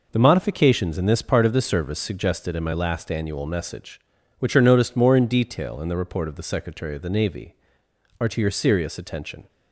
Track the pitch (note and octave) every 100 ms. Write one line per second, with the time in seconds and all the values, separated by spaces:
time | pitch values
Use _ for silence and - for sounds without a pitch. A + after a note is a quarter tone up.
0 | _ A2 C3 F3+ - - C#3+ A#2+ F2+ D#2
1 | F#2+ A2+ - B2 A2+ B2+ - F#2 C#2 D2
2 | - F#2+ F#2+ F2 - E2 D#2+ E2 E2+ E2
3 | - D#2+ D#2+ D2 D2 E2+ - A1 - -
4 | _ _ _ _ B2+ C#3 B2 B2+ A#2+ B2
5 | B2 C3 A#2 B2 A#2+ - C2 A#1+ E2 F2
6 | F2 F#2+ D#2+ D2 - E2+ F2 D#2 D#2+ D2
7 | F2 G#2 G#2+ C#2 - _ _ _ _ _
8 | _ _ A#2 - G2+ - C#3+ G2 D#2 -
9 | F2 D#2 D2 D#2 - _ _